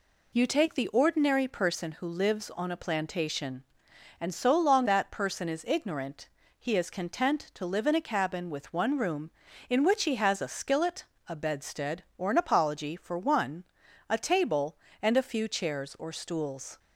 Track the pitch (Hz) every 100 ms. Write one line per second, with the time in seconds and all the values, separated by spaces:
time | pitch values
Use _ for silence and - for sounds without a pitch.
0 | _ _ _ 233 247 277 311 - 240 226
1 | 302 320 294 269 262 - 185 - 160 156
2 | 170 170 202 214 - - 180 175 - 156
3 | 151 180 156 - 135 127 - _ _ -
4 | - - 170 - 247 330 311 269 247 196
5 | - - 196 - 170 160 - 330 202 147
6 | 135 143 - _ _ _ - 202 175 -
7 | 175 - 262 294 - - 180 196 240 320
8 | - 208 190 180 175 143 - 170 220 285
9 | 196 147 156 _ - - - 247 302 415
10 | - 240 208 196 127 - - 277 349 -
11 | - _ - 156 156 147 - - 143 170
12 | _ - 185 269 349 202 156 147 147 139
13 | - 175 214 294 123 160 - _ - -
14 | _ 226 - 370 294 151 143 _ _ -
15 | 214 240 254 220 220 - 170 143 139 -
16 | 160 - - 165 147 135 - - _